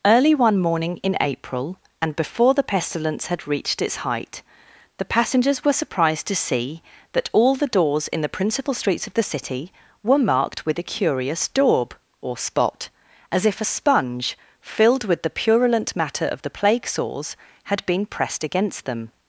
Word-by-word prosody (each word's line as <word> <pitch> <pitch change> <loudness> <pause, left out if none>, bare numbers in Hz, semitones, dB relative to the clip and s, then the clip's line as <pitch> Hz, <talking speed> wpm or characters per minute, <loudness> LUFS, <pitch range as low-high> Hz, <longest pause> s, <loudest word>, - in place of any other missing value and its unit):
Early 245 +9 +7
one 230 -8 +4
morning 170 0 0
in 190 0 0
April, 140 +4 -4 0.2
and 160 -2 -1
before 235 - +3
the 280 - +3
pestilence 165 - -2
had 175 -4 -5
reached 145 -1 -1
its - - -2
height, - - -5 0.6
the - - -4
passengers 255 +3 +2
were 285 -2 +3
surprised 165 - +1
to 200 - -2
see 140 0 -2 0.3
that - - 0
all 250 +5 +6
the 280 +1 -1
doors 155 -7 +2
in 160 - -3
the 150 - -3
principal 260 +8 -1
streets 200 -7 -1
of - - -13
the 230 - +3
city 145 - -5 0.3
were 250 +6 +4
marked 255 -9 +1
with 155 +1 -1
a 175 - -7
curious 135 +4 0
daub, 275 +1 +2 0.3
or - - -6
spot, - - -1 0.4
as 185 - +1
if 215 0 +1
a - - 0
sponge, 125 - +1 0.2
filled 240 +3 +3
with 180 -5 0
the 160 - -3
purulent 230 0 +3
matter - - -1
of - - -5
the - - -6
plague 215 +4 +1
sores, - - -4 0.3
had 200 -1 -2
been 185 +3 0
pressed - - -3
against 185 +6 -2
them. 115 -3 -6
190 Hz, 175 wpm, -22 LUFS, 155-240 Hz, 0.6 s, Early